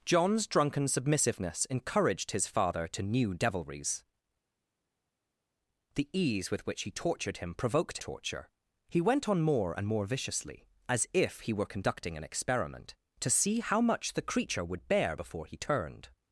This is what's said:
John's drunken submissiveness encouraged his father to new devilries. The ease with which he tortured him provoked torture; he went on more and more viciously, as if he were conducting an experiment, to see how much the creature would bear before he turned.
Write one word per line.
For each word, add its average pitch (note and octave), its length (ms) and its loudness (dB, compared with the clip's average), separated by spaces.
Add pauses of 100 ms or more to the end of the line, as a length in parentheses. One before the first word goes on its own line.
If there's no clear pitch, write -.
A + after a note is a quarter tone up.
John's G3 440 4
drunken D3 400 4
submissiveness B2+ 760 2
encouraged C3+ 680 0
his - 160 0
father E2+ 400 2
to - 160 -6
new G#2+ 300 2
devilries. D2 720 -2 (1900)
The C#3+ 180 -2
ease B2+ 380 0
with - 160 -4
which - 160 -6
he - 80 -6
tortured - 460 -4
him F2 180 -8
provoked C3 440 -2
torture; - 520 -10 (400)
he F3 100 2
went A#3 300 2
on F3+ 140 2
more A2 340 2
and G2 80 -2
more G#2 220 0
viciously, - 580 -6 (240)
as B2 240 0
if D3+ 280 0
he A2+ 120 -2
were G2 160 0
conducting F2+ 480 -2
an D2+ 60 -8
experiment, D2 720 -4 (240)
to - 100 -2
see G#3+ 300 4
how G#3+ 200 2
much A#3 340 2
the D#3+ 100 -2
creature - 420 -2
would F2 220 -6
bear C#3 280 2
before D#2+ 340 -8
he - 100 -14
turned. D#2 540 -4 (200)